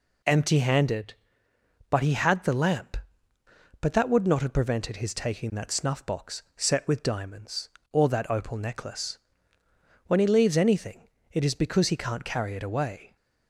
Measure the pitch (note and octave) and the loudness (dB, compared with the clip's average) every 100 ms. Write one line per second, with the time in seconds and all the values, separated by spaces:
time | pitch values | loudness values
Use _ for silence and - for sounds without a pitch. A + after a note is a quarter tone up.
0 | _ _ - D3 D3+ D3+ B2+ C3+ C#3 A2 | _ _ 2 2 4 2 4 2 2 -2
1 | G#2+ - _ _ _ _ _ _ _ C#3 | -6 -20 _ _ _ _ _ _ _ 0
2 | C#3+ C3+ D#3+ F#3 F3 B2+ E3+ C#3+ - - | 2 2 2 2 0 0 0 -2 -6 -10
3 | - _ _ _ _ _ _ - D3+ A3 | -10 _ _ _ _ _ _ -6 0 0
4 | B3 A#3+ F#3+ C#3+ C#3 C3+ B2 A#2 A2 G2 | 2 2 4 0 0 0 0 -2 -4 -8
5 | A2 - B2 G#2+ A#2 G#2 - - C#3 C#3 | -8 -4 -6 -6 -6 -6 -6 -4 -4 -4
6 | - F#2+ - - _ - - C#3 - C#3+ | -6 -8 -8 -14 _ -6 0 0 0 -2
7 | - G#2 G2 G2+ G#2+ - - _ _ D3+ | 0 -4 -8 -14 -12 -12 -12 _ _ 2
8 | D3 A#2+ A2+ A2 - A2+ A2 - G#2 - | 2 2 0 -2 -2 -6 -6 -8 -12 -10
9 | - - _ _ _ _ _ _ _ _ | -10 -10 _ _ _ _ _ _ _ _
10 | _ F3+ G3+ A3 A3+ D#3 G#3 G3+ - - | _ 2 4 6 6 4 4 2 -2 -18
11 | _ _ _ D#3+ C#3+ - D3+ F#3 F3 F3 | _ _ _ -2 -2 0 0 2 2 0
12 | B2 A#2 - B2 G2+ G2 G2+ A#2 C#3 F#2+ | -4 -6 -6 -4 -4 -6 -4 -4 -4 -6
13 | - _ _ _ | -20 _ _ _